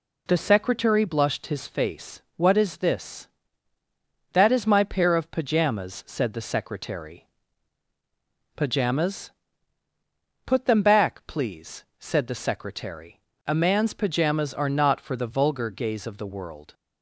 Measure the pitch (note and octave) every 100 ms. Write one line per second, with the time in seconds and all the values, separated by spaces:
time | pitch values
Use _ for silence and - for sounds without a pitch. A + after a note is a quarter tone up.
0 | _ _ - F3+ - G#3 - A#3+ A3+ G#3+
1 | G3+ D3+ C#3+ - - C#3+ - - A#2 D#2+
2 | - - _ - F3 G3 G#3 - F3 A2
3 | - - - _ _ _ _ _ _ _
4 | _ _ _ F3+ G#3+ B3 A3 G3+ G3+ -
5 | F3+ E3+ D3+ - C#3+ D#3 D#3 G#2+ F#2 -
6 | - - A#2+ A2+ - A#2 - G2+ - F#2
7 | D#2 F2 _ _ _ _ _ _ _ _
8 | _ _ _ _ _ - C#3 C3+ B2 C3
9 | F3+ G3 - _ _ _ _ _ _ _
10 | _ _ _ _ - B3+ - A3 G#3 G#3+
11 | D#3 - - D#3 A#2+ D#2+ D#2+ - _ _
12 | - D#3 A#2+ B2 - G#2+ G2+ - G2 E2
13 | E2 _ _ _ - D#3 F3 G3+ A3 -
14 | G3 D#3+ D3+ D3+ D3 - C#3+ C#3 D3 C3+
15 | - B2 A#2 B2+ D3 B2+ A2+ G2 A#2 G#2+
16 | A2+ G2+ G2+ G2 F2 D2+ D2+ _ _ _